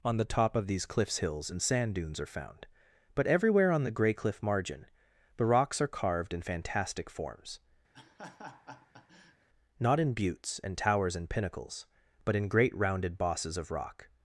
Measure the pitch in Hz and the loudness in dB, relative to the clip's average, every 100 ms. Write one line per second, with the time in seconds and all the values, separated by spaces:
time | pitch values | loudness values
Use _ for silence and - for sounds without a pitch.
0 | 117 113 110 - 110 117 98 95 - - | 0 0 0 2 2 2 0 -2 0 0
1 | 104 - 87 76 73 90 - 127 117 92 | 0 0 -2 -2 -6 -4 0 0 0 -2
2 | 80 78 73 - 58 - - _ _ _ | -4 -6 -8 -8 -12 -16 -20 _ _ _
3 | _ - - 175 226 202 190 160 123 110 | _ 0 4 4 6 6 6 4 0 2
4 | 110 107 110 - 104 101 92 67 - _ | 2 2 -2 -2 0 0 -2 -10 -14 _
5 | _ _ _ - 117 120 139 - 147 - | _ _ _ -2 4 4 2 -2 -4 0
6 | 95 85 85 85 - 87 - 104 92 - | 0 0 -2 -6 -4 -6 -4 -4 -4 -6
7 | 82 - 73 - - - _ _ _ - | -10 -10 -10 -10 -16 -18 _ _ _ -20
8 | - _ 202 - 185 - - - _ 107 | -20 _ -18 -16 -18 -18 -20 -20 _ -20
9 | _ - - _ _ _ _ _ 117 147 | _ -20 -20 _ _ _ _ _ 2 2
10 | 156 113 98 80 - - 98 90 104 104 | 2 2 -2 -2 -10 -8 -8 0 2 2
11 | 92 85 85 - 95 - - - - _ | 2 -2 -4 -4 -4 -6 -12 -14 -16 _
12 | _ _ - 104 101 107 127 95 98 95 | _ _ 0 0 2 4 4 2 0 0
13 | 90 87 87 82 82 82 78 76 64 - | -2 0 -2 0 -4 -6 -4 -6 -6 -12
14 | - _ | -20 _